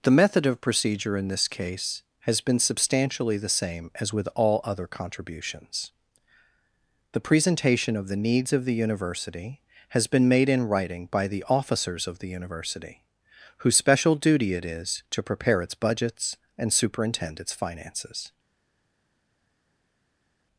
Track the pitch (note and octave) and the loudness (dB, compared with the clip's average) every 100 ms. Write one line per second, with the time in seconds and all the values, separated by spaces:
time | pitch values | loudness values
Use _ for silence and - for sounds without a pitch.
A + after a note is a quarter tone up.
0 | - C3+ G3 F#3+ C#3+ A#2+ - A2+ A2+ G#2 | 6 6 6 4 0 0 0 0 0 -2
1 | G#2+ G2+ G2 F#2+ - - F2+ F#2 - - | -2 -2 -2 -2 -4 -4 -6 -6 -8 -8
2 | _ _ - A2+ - B2 - A#2 - C3+ | _ _ -2 0 2 2 0 0 0 2
3 | C3+ - A#2 G#2 G#2 - F#2 E2+ E2+ - | 0 -2 -2 -2 -2 -2 -4 -6 -10 -8
4 | G#2+ G#2+ F#2+ - A2 G#2+ - F#2+ F2 - | -4 -2 -4 2 2 2 -2 -6 -8 -10
5 | F2+ - E2+ D#2+ - D#2 - - - _ | -10 -10 -12 -10 -10 -12 -12 -12 -12 _
6 | _ _ _ _ _ _ _ _ _ _ | _ _ _ _ _ _ _ _ _ _
7 | _ - - D#3 F#3 E3 C#3 A#2+ - G#2+ | _ -6 2 4 4 2 4 4 2 -2
8 | F#2+ G2 A2 B2 B2+ C#3+ B2+ A2+ A2 G#2 | -2 -2 2 2 2 -2 0 0 0 -2
9 | F2+ F2+ - - G2+ C#3 _ - _ B2 | -4 -6 -8 -10 -12 -14 _ -20 _ 0
10 | - C3+ B2+ B2+ C3+ C3 A#2 G2+ F2 F2 | 2 4 6 6 4 2 2 0 0 -8
11 | F2 G2+ G2 G2 F2 C3 C3 A2+ - F2 | -4 -2 -2 -4 0 0 0 -2 -2 -6
12 | - F2 F#2 F2+ F2+ E2 E2 E2 D#2+ - | -8 -8 -10 -8 -8 -10 -8 -10 -12 -18
13 | _ _ _ - - _ B2+ - - C#3 | _ _ _ -20 -20 _ 2 4 6 6
14 | E3+ D3+ D#3+ D3+ G#2 F2+ E2+ E2 E2+ - | 4 4 4 4 2 -2 -6 -8 -8 -10
15 | _ - - G2+ - G2+ F2 - A2 A2+ | _ -8 -4 0 2 2 0 -2 -2 0
16 | A#2 - - - _ - A#2 - A2 - | -4 -4 -10 -10 _ -6 -2 0 0 0
17 | A2 A#2 E2 D#2+ - - F2+ E2 D#2+ - | -2 -2 -8 -8 -12 -8 -8 -8 -12 -12
18 | - - - _ _ _ _ _ _ _ | -12 -14 -14 _ _ _ _ _ _ _
19 | _ _ _ _ _ _ _ _ _ _ | _ _ _ _ _ _ _ _ _ _
20 | _ _ _ _ _ | _ _ _ _ _